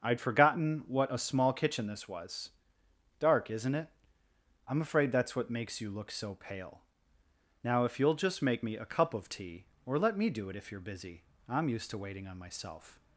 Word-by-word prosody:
I'd 120 +1 +1
forgotten 155 +1 +5
what 135 +1 +1
a 125 - -1
small 130 +1 +3
kitchen 150 -4 0
this 105 0 -8
was. - - -8 0.7
Dark, - - +5
isn't 125 +5 -1
it? 155 +1 -3 0.8
I'm 145 +4 0
afraid 150 -3 +3
that's 125 -1 +2
what 125 -2 -2
makes 115 -1 -4
you 110 -3 -7
look 105 +1 -9
so 105 -3 -6
pale. 95 0 -12 0.8
Now 120 0 +3
if 120 +1 -4
you'll 150 +4 +5
just 190 +4 0
make 120 -4 +1
me 110 -1 -3
a - - -9
cup 165 0 +2
of 105 -5 -6
tea 90 -2 -10 0.2
or 135 +3 0
let 225 +2 +3
me 220 +2 +3
do 105 - -6
it 95 - -9
if 100 - -11
you're 100 -2 -10
busy; 90 -3 -12 0.3
I'm 150 +4 +1
used 115 -3 -3
to 110 - -6
waiting 100 -1 -9
on 95 -1 -13
myself. 90 0 -12
120 Hz, 200 wpm, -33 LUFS, 100-145 Hz, 0.8 s, forgotten